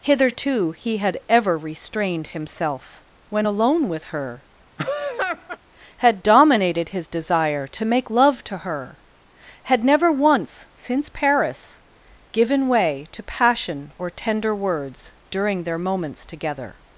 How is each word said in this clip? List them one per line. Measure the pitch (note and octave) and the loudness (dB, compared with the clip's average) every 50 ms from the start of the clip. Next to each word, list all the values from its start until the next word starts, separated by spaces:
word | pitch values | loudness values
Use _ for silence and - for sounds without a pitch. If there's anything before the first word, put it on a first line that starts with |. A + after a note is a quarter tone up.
| - | 2
Hitherto | - C#4+ B3 C4+ B3 A#3+ - - C#4 C4+ A#3 F3+ D#3+ | 2 2 4 4 2 2 -2 -2 -2 0 0 0 -2
he | E3 - - A#3 A3 | -2 -4 -4 -4 -2
had | G3+ G3+ G3 E3+ - - - | 0 0 -2 -2 -4 0 2
ever | A3 A#3 G#3+ G3 E3+ D#3 | 2 4 4 2 0 0
restrained | D#3 D#3 D#3 - - - - G#3+ G#3 F#3+ F3 D#3+ D#3 | -2 -8 -10 -10 -12 -8 -6 -4 -4 -2 -2 -4 -6
himself | - - E3 D#3 D#3 - - E3+ D3+ C#3 C3 - - - - _ _ _ _ _ _ | -8 -8 -10 -10 -10 -6 -4 -4 -4 -4 -6 -10 -20 -20 -20 _ _ _ _ _ _
when | G#3 G#3+ G#3+ | -4 -2 0
alone | G#3+ G#3 G3+ A3+ B3 D#4 E4+ C#4+ G3 | 0 0 2 2 2 4 2 2 0
with | E3 D#3 - | -2 -6 -8
her, | - - D3+ C#3 B2+ A#2+ B2+ _ _ _ _ _ _ _ - - C5 C#5+ D5 D5 C#5+ B4 A#4 F#4+ F#4 E4 - - - F4 _ _ _ _ - - - _ | -8 -6 -6 -6 -6 -8 -12 _ _ _ _ _ _ _ -8 -6 -6 -4 -4 -6 -6 -4 -4 -4 -6 -6 -8 -10 -18 -18 _ _ _ _ -20 -20 -20 _
had | - - A#3+ G#3+ F#3+ | 2 2 2 2 4
dominated | - G#3 G#3+ B3 D4+ D#4 C4 G#3 F#3+ F3+ E3 E3+ E3+ - | 2 6 8 8 8 8 6 4 2 0 0 -2 -4 -4
his | - F#3+ D#3+ | -6 -8 -8
desire | - - E3+ D3+ - F3 E3 D#3+ D3+ D3 C#3+ C3+ | -4 -6 -6 -2 0 0 2 2 0 0 -2 -4
to | C3+ - - A3 | -8 -8 -6 -2
make | A3 A#3 B3+ B3+ - | 0 0 0 -2 0
love | A3 A#3+ C4+ C#4+ C4+ A3+ - | 2 4 4 4 4 0 -10
to | - G3+ | -12 -12
her; | F3 - F#3+ D#3+ C#3+ B2+ A2+ - _ _ _ _ _ _ _ _ _ - - - - _ | -10 -6 -6 -6 -6 -8 -12 -16 _ _ _ _ _ _ _ _ _ -20 -20 -20 -18 _
had | - C4 A#3 A3 | 0 0 2 4
never | C4 C#4+ D4 E4+ E4+ | 4 4 6 4 2
once, | D4+ C4 C#4+ D4+ D4 A3+ D3+ - - - - _ _ | 4 4 4 4 4 4 2 -6 -12 -18 -20 _ _
since | - - - B3 C#4 D4 - | -18 -6 -4 -2 -2 -2 -4
Paris, | - - D4 C#4 C#4+ C#4 F#3 C3 C3 - - - - - _ _ _ _ _ - - - _ _ | -6 0 0 2 2 2 0 0 -4 -8 -16 -20 -20 -20 _ _ _ _ _ -20 -20 -20 _ _
given | - A3 A#3 A#3 C#4 C4+ C4+ B3+ | 0 0 2 2 2 0 2 2
way | B3+ A3+ F#3+ D#3+ C#3+ C3+ D3 - | 2 4 2 2 0 -4 -8 -14
to | - - | -14 -14
passion | G3+ - - - B3 A#3+ A#3 - - - D#3 C#3 C#3+ D3 - - | -14 -12 -2 2 2 2 2 2 -4 -6 -8 -8 -10 -14 -10 -8
or | F3+ F3 | -8 -8
tender | - - - A3+ G#3+ A3 G#3 A3 G#3+ | -8 -4 -4 -2 -2 0 0 -2 -2
words | G3+ G3 G3 F3 D3+ C#3 C3+ C3 - - - _ _ _ _ | -2 0 -2 -2 -2 -4 -8 -10 -14 -18 -20 _ _ _ _
during | - F#3+ G3+ G#3 G3 F3+ E3+ | -4 -2 0 0 0 -2 -2
their | E3+ E3 E3 | -4 -4 -2
moments | F3+ F#3 F#3+ F#3+ E3+ C#3+ - - - | -2 -2 -2 -2 -4 -6 -8 -12 -14
together. | - E3+ D3 - D#3 D3 C3+ B2 G2 - - _ _ _ | -16 -12 -6 -6 -6 -6 -6 -10 -12 -14 -18 _ _ _